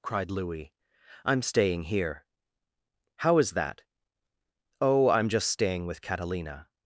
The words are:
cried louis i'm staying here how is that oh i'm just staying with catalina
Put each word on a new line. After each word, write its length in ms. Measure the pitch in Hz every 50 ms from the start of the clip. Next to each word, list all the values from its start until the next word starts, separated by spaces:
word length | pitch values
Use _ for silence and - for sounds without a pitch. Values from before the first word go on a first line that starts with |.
cried 300 | - - 113 101 95 87
louis 420 | 98 98 92 87 85 80 76 - _ _ _ _ _ _ _ - - - _
i'm 180 | - 135 127
staying 420 | 117 - - 120 101 95 87 85 82
here 420 | 78 104 101 87 80 71 - _ _ _ _ _ _ _ _ _ _ _ _ _ _ _ _ _ _ _
how 200 | - - 160 170
is 140 | 160 135 -
that 320 | 82 87 76 71 - - _ _ _ _ _ _ _ _ _ _ _ _ _ _ _ _ _ _ _ _
oh 280 | 135 135 135 135 135 120
i'm 200 | 87 110 107 110
just 200 | 107 107 - -
staying 340 | - - 113 95 92 90 87
with 160 | 87 85 -
catalina 720 | - - 95 87 90 87 92 90 82 76 71 69 76 _ _ _ _